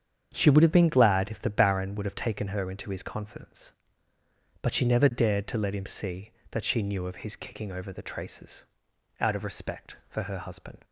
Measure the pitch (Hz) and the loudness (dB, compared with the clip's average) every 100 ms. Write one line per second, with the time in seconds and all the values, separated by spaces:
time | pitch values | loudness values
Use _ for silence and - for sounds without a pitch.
0 | _ _ _ - 151 139 156 175 170 131 | _ _ _ 2 6 8 8 6 6 6
1 | 110 95 98 104 113 104 101 95 95 101 | 6 6 0 -2 -2 2 2 2 -2 -4
2 | 101 - 120 107 98 101 92 95 - 95 | -4 -2 -4 -2 -4 -2 -4 -6 -6 -6
3 | - 107 104 - - - - _ _ _ | -6 -8 -8 -12 -16 -16 -18 _ _ _
4 | _ _ _ _ _ _ - - 120 120 | _ _ _ _ _ _ -2 0 2 4
5 | 139 123 113 101 104 110 101 98 95 - | 4 4 2 2 -2 -2 -2 -2 -4 -6
6 | 98 90 101 _ _ 113 - 117 101 98 | -6 -8 -12 _ _ -4 -2 0 0 -2
7 | 90 - 110 - - - 104 90 98 90 | -4 -6 -10 -8 -10 -8 -8 -6 -8 -10
8 | - - 73 - - - - _ _ _ | -8 -8 -8 -10 -14 -18 -20 _ _ _
9 | _ _ 117 101 101 - - 85 - - | _ _ -2 -2 -4 -6 -6 -8 -14 -20
10 | _ - 95 95 90 - - 85 _ | _ -6 -6 -6 -8 -10 -12 -16 _